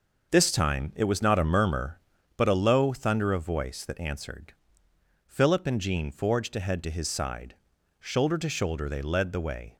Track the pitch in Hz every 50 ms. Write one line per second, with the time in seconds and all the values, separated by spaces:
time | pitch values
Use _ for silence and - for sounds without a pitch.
0 | _ _ _ _ _ _ - 175 175 - - - 82 73 71 67 69 76 - -
1 | 107 98 101 - 107 107 104 92 80 78 85 101 107 95 73 64 64 71 - _
2 | _ _ _ _ _ _ _ - 117 107 98 92 98 113 123 135 139 135 127 -
3 | - 110 107 110 104 101 98 90 80 85 85 78 67 64 - - - - 76 -
4 | 85 76 71 - - - - - - - _ _ _ _ _ _ _ _ _ _
5 | _ _ _ _ _ _ - - 135 147 - - - 143 127 110 90 98 92 87
6 | 78 73 - - 101 104 117 120 110 - - 107 90 98 92 87 82 85 80 87
7 | 78 - - - 78 65 60 60 62 64 - _ _ _ _ _ _ _ _ _
8 | - - - 127 135 151 170 160 - - - - 104 82 80 71 73 71 71 69
9 | 69 76 85 90 98 90 92 90 80 78 67 60 60 58 -